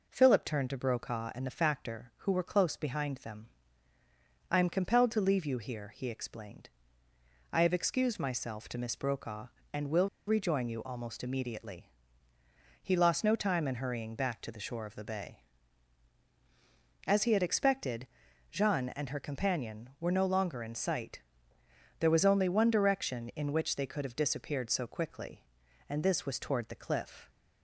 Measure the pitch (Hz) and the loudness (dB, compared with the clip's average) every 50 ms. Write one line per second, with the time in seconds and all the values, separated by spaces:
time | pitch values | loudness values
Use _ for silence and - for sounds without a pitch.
0 | _ _ - - 262 262 226 165 - - 156 143 131 123 139 123 131 131 123 120 | _ _ 4 6 8 8 8 6 4 0 0 0 0 0 -2 -2 0 0 0 0
1 | - - 120 113 113 117 - 127 131 131 - - 170 156 147 - _ 120 113 110 | 0 -4 -4 -2 -2 -4 -4 -4 -6 -6 -2 0 0 0 0 -2 _ -8 -8 -8
2 | 120 - _ _ - 202 190 180 170 - - 202 190 160 - - - 131 127 151 | -12 -18 _ _ -2 0 0 0 -2 2 4 4 4 4 2 -4 -6 -4 -2 -2
3 | 147 147 139 - - 117 107 107 110 117 _ _ _ _ _ _ _ _ _ _ | -2 -2 -4 -6 -8 -10 -10 -10 -14 -18 _ _ _ _ _ _ _ _ _ _
4 | _ _ _ _ _ _ _ _ _ _ - 180 180 175 - 196 180 - 233 247 | _ _ _ _ _ _ _ _ _ _ 4 4 4 4 2 -2 0 4 4 4
5 | 247 233 - 226 190 190 202 196 151 143 131 120 104 131 120 107 104 101 - - | 4 4 2 2 2 4 2 2 2 -2 -4 -4 -4 -6 -8 -8 -8 -12 -10 -6
6 | 131 123 110 - - - - 117 107 104 - - - - _ _ _ _ _ _ | -6 -6 -6 -6 -10 -10 -10 -10 -10 -10 -14 -16 -20 -20 _ _ _ _ _ _
7 | _ _ _ _ _ _ _ _ _ _ - 156 170 170 170 175 - - - 254 | _ _ _ _ _ _ _ _ _ _ 2 4 4 4 4 0 -2 -2 0 0
8 | 254 254 220 - 151 131 120 - - 120 107 107 - - - 120 120 117 - _ | 0 0 0 -2 -4 -2 -2 -4 -6 -6 -6 -8 -8 -6 -6 -4 -4 -4 -4 _
9 | - 139 139 135 - 117 107 107 110 - _ _ _ _ - 147 147 139 151 170 | -2 -2 -2 -2 -4 -8 -8 -8 -10 -12 _ _ _ _ -4 -4 -2 2 2 2
10 | 190 196 _ _ _ 208 220 220 - 175 156 131 120 120 113 117 - 127 127 120 | 2 2 _ _ _ 0 0 0 2 0 0 0 0 -2 -4 -4 -6 -6 -6 -6
11 | 120 117 - - - 123 131 135 127 123 113 - - 110 92 87 - _ _ _ | -6 -8 -6 -6 -6 -4 -2 -2 -2 -4 -6 -8 -8 -10 -12 -12 -14 _ _ _
12 | _ _ _ _ _ _ _ _ _ _ _ _ _ - - _ _ - 185 175 | _ _ _ _ _ _ _ _ _ _ _ _ _ -20 -20 _ _ 0 4 6
13 | 175 170 156 - - 214 220 - - 202 180 170 156 139 127 113 131 127 123 117 | 6 4 4 4 2 2 2 2 2 0 0 2 0 0 -2 -2 -2 -2 -2 -4
14 | 113 110 113 110 135 127 120 _ - - 110 110 - - 127 117 110 104 - - | -6 -6 -4 -2 -2 -2 -4 _ -10 -12 -10 -10 -8 -6 -6 -6 -6 -8 -8 -10
15 | 104 110 110 104 98 - 101 _ _ _ _ _ _ _ _ _ _ _ _ _ | -8 -6 -6 -6 -8 -10 -12 _ _ _ _ _ _ _ _ _ _ _ _ _
16 | _ _ _ _ _ _ _ _ _ _ _ _ _ _ _ _ _ _ _ _ | _ _ _ _ _ _ _ _ _ _ _ _ _ _ _ _ _ _ _ _
17 | - - 196 208 - 240 220 196 185 165 - - - 269 262 262 - 135 117 117 | 0 2 2 2 4 2 2 2 2 0 -2 2 2 2 2 2 -4 -6 -6 -6
18 | 123 _ _ _ _ _ _ _ _ _ - - 202 214 180 135 127 127 - - | -8 _ _ _ _ _ _ _ _ _ -2 0 2 2 2 2 0 -4 -4 -6
19 | 147 123 139 147 - - 143 - 196 196 185 156 123 110 107 107 117 123 - _ | -6 -4 -6 -6 -6 -6 -4 -2 0 0 0 0 -2 -6 -8 -10 -12 -16 -12 _
20 | 165 175 185 190 190 185 185 190 190 175 143 123 113 113 117 - - 180 156 127 | -2 0 2 2 2 2 2 2 0 0 -2 -6 -8 -8 -8 -6 -2 -2 -2 -2
21 | 110 - - - _ _ _ _ _ _ _ _ _ _ _ _ - _ _ _ | -4 -8 -12 -20 _ _ _ _ _ _ _ _ _ _ _ _ -20 _ _ _
22 | 165 160 160 160 175 196 202 202 190 180 175 214 226 233 226 214 196 196 196 - | 4 4 4 6 6 6 4 4 2 2 2 4 4 4 4 4 4 4 2 2
23 | - - 135 120 117 117 - - 147 143 143 160 156 - - - 139 - - 151 | -2 -6 -6 -6 -6 -8 -6 -4 -2 0 0 0 0 0 -2 -4 -4 -4 -4 -6
24 | 139 127 117 - 151 - - 127 - - 151 135 123 117 - - 123 - - - | -6 -4 -2 -2 0 0 -2 -4 -4 -4 -4 -4 -2 -2 -4 -4 -4 -6 -4 -4
25 | 165 - - - - - - - _ _ _ _ _ _ _ _ _ _ - 151 | -4 -4 -4 -10 -10 -10 -10 -16 _ _ _ _ _ _ _ _ _ _ -4 0
26 | 156 190 180 - - 143 - - - - 143 120 113 _ - _ - - 156 120 | 2 2 0 0 -2 -6 -6 -6 -2 -2 -2 -2 -2 _ -12 _ -4 -2 -2 -2
27 | - - - - - - _ _ _ _ _ _ | -2 -6 -14 -20 -20 -20 _ _ _ _ _ _